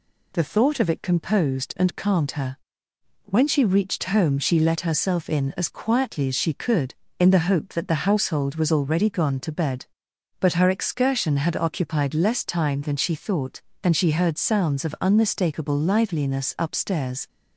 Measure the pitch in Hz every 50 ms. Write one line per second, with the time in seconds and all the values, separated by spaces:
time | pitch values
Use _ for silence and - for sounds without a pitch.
0 | _ _ _ _ _ _ - 175 151 - - 214 240 294 294 - 185 156 165 -
1 | - - 175 165 - - 208 202 165 139 131 135 - _ - - 185 180 - -
2 | - 208 196 175 147 143 - 143 135 131 135 _ _ _ _ _ _ _ _ _
3 | _ _ _ _ _ - - 220 277 294 - 302 254 190 185 202 190 - - -
4 | - - 190 214 185 147 139 139 - - 170 160 156 165 165 - - 170 156 -
5 | - 190 180 170 - - 160 147 135 135 - - 185 - - - - - 226 254
6 | 269 226 - - 139 131 127 - - 180 143 _ - - 233 175 131 127 - _
7 | - - _ _ 180 185 190 180 160 175 202 170 190 - - - 180 - 160 143
8 | - 190 208 208 - - 160 147 139 139 135 160 160 151 160 147 139 135 156 170
9 | 202 214 - 180 160 143 139 131 - - 151 - 165 139 131 123 - _ _ _
10 | _ _ _ _ _ _ _ _ - 180 175 170 185 180 190 185 - - - -
11 | 254 269 269 240 - 156 143 143 143 170 156 - 170 160 - - 165 - - 151
12 | 143 135 139 151 175 214 240 - - - - 175 156 143 139 143 143 156 143 139
13 | - - 160 - - - 196 156 131 131 - - _ - - _ - 180 160 -
14 | 190 160 151 160 180 170 160 - - - 226 208 180 156 139 139 - 156 - -
15 | - 190 202 214 226 - - - 190 160 - - 147 147 143 143 151 180 202 220
16 | 226 208 175 151 143 139 135 135 131 - - - 170 160 - - - - 190 156
17 | 135 127 127 127 - _ _ _ _ _ _